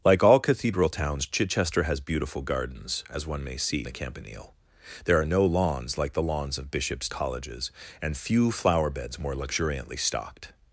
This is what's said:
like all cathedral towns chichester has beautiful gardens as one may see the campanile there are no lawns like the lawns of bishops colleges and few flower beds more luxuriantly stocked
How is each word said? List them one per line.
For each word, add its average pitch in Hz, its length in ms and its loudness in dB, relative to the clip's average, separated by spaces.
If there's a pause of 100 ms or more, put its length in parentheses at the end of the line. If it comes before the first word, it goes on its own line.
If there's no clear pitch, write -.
like 95 200 8
all 117 160 10
cathedral 107 500 2
towns 73 380 -2
chichester 92 560 0
has 78 160 0
beautiful 71 420 -4
gardens 65 640 -6
as 73 200 -8
one 73 160 -4
may 67 120 -8
see 65 300 -4
the 64 80 -8
campanile 53 600 -12 (500)
there 85 160 4
are 76 60 0
no 92 200 4
lawns 80 500 0
like 71 180 -2
the 80 80 0
lawns 73 360 -4
of 67 140 -10
bishops - 380 -4
colleges 64 600 -6 (300)
and 78 160 -4
few 117 340 2
flower 82 380 2
beds 64 300 -8
more 71 160 -4
luxuriantly 67 600 -4
stocked - 560 -6 (200)